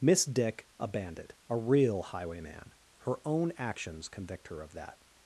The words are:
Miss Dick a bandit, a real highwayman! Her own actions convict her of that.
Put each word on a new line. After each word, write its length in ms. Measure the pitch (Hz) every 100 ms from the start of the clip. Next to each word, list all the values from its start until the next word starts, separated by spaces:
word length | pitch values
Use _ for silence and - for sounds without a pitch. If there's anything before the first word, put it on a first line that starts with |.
Miss 220 | 135 175
Dick 420 | - 123 113 - - -
a 80 | 113
bandit, 480 | 104 90 80 - - -
a 80 |
real 460 | 117 113 139 127 98
highwayman! 720 | - 92 87 85 78 - - - - -
Her 180 | - 127
own 300 | 151 160 170
actions 540 | 170 123 - 90 80 -
convict 380 | - 90 92 -
her 120 | 80
of 140 | 78
that. 260 | 80 78 - - -